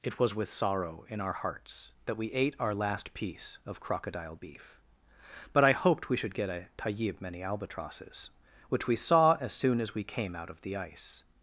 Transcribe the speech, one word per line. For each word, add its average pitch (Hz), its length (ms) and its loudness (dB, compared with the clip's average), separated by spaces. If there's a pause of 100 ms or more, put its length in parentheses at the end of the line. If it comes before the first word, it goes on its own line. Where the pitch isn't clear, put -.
It 123 140 -4
was 117 160 4
with 104 160 -2
sorrow 95 600 0
in 107 120 -4
our 95 120 0
hearts - 580 -6 (160)
that 110 100 -2
we 110 140 -2
ate 135 280 2
our 110 140 2
last 101 400 -2
piece - 540 -6
of 98 120 -8
"crocodile 85 560 -4
beef," - 460 -16 (720)
but 139 140 8
I 135 80 8
hoped - 360 4
we 127 60 4
should 110 180 -4
get 101 160 -2
a 90 280 -8
tayib 104 440 -2
many 87 220 -8
albatrosses, 95 880 -8 (400)
which - 180 0
we 120 80 4
saw 160 460 6
as 123 100 -4
soon 123 300 2
as 110 140 -4
we 104 100 -2
came 95 320 -6
out 82 120 -10
of 82 120 -16
the 95 160 -6
ice. - 480 -10 (180)